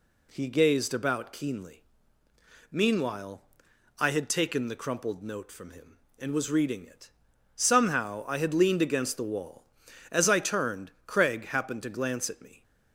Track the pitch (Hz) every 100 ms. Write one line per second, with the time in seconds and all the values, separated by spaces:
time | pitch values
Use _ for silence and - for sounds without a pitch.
0 | _ _ _ - 135 120 156 139 120 127
1 | 139 123 - - 143 117 87 76 _ _
2 | _ _ _ _ _ - - 151 220 208
3 | 127 104 98 98 _ _ _ _ _ -
4 | 143 147 139 - 160 139 120 113 - 120
5 | 113 92 107 104 95 - 87 85 80 -
6 | _ _ 135 147 139 156 143 104 90 -
7 | - _ _ _ _ - - 247 226 139
8 | 107 104 107 139 160 156 185 185 151 139
9 | 123 - 110 104 85 - _ _ - -
10 | - 165 175 196 - 202 127 95 95 _
11 | - 202 156 113 110 135 - 117 120 107
12 | 131 123 - - - - _ _ _